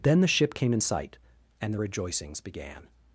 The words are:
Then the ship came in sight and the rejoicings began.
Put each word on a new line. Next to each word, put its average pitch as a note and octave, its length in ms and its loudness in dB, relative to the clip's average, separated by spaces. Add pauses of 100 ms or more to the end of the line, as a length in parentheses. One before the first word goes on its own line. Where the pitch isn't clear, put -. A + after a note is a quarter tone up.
Then D#3 180 6
the F#3 60 6
ship D3 260 2
came A#2+ 200 2
in A2+ 80 2
sight D2+ 380 -4 (420)
and G#2+ 140 -4
the G#2 60 -4
rejoicings F2+ 600 -6
began. C#2+ 480 -14 (260)